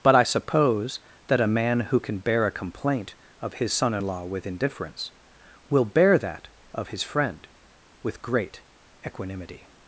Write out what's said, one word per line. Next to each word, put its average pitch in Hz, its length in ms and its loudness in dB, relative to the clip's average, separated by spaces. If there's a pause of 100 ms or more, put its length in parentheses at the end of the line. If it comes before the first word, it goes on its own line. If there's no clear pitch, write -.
But 131 120 8
I 123 80 8
suppose 120 760 0 (280)
that 123 140 2
a 110 60 4
man 117 340 2
who 123 180 2
can 107 200 -4
bear 113 260 0
a 101 60 0
complaint 104 640 -6 (260)
of 113 140 -8
his 113 180 -2
son 120 200 0
in 101 100 -2
law 92 240 -4
with 92 220 -6
indifference, 90 640 -6 (580)
will 131 160 4
bear 165 340 4
that 85 300 -8 (240)
of - 160 -6
his 101 140 -8
friend 123 440 -4 (560)
with - 180 -6
great 117 420 -4 (420)
equanimity. 95 640 -10 (200)